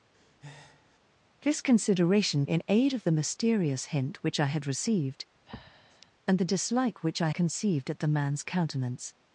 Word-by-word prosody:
This 295 +2 0
consideration 195 - +4
in 165 +4 0
aid 250 +7 +4
of 230 -6 -4
the 170 - +2
mysterious 160 - 0
hint 140 -3 -4
which 160 0 -2
I 150 - +3
had 145 0 -3
received, 140 - -2 1.0
and 190 -1 +4
the 195 - +1
dislike 225 +4 0
which 160 +1 -2
I 165 -2 +1
conceived 170 - -1
at 155 - -6
the 160 - -2
man's 145 -1 0
countenance. 140 -8 -4
165 Hz, 140 wpm, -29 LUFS, 145-205 Hz, 1.0 s, consideration